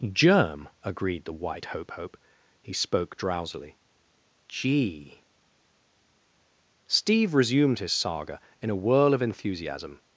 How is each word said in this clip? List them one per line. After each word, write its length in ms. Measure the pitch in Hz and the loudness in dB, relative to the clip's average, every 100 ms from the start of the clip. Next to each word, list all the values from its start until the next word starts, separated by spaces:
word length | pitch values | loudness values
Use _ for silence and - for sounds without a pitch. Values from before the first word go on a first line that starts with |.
| 110 | -4
"Germ," 560 | 95 156 196 90 73 73 _ | 4 6 6 4 -2 -14 _
agreed 420 | 104 90 95 87 | -8 -4 -4 -4
the 80 | 78 | -8
White 320 | 80 85 85 | -8 -8 -8
Hope 260 | - 82 85 | -8 -10 -10
Hope. 260 | - 87 - _ _ _ _ | -10 -12 -14 _ _ _ _
He 140 | - | -10
spoke 440 | 98 - 95 87 - | -8 -2 0 -2 -4
drowsily. 580 | 95 87 82 73 73 _ _ _ _ _ _ _ - | -4 -2 -6 -10 -14 _ _ _ _ _ _ _ -14
"Gee!" 800 | - 131 147 113 76 71 - _ _ _ _ _ _ _ _ _ _ _ _ _ _ _ _ _ | -4 0 2 0 -4 -18 -20 _ _ _ _ _ _ _ _ _ _ _ _ _ _ _ _ _
Steve 480 | - - 226 214 | -2 2 2 4
resumed 440 | 147 117 135 143 117 | 4 4 4 4 2
his 120 | 92 | -2
saga 480 | - 95 80 76 71 _ _ | -4 -2 -4 -8 -12 _ _
in 100 | 110 | -4
a 60 | 98 | -2
whirl 360 | 104 135 143 | 2 4 4
of 100 | 135 | 4
enthusiasm. 760 | 120 - 104 90 78 69 80 69 _ | 0 -4 -6 -4 -6 -8 -12 -16 _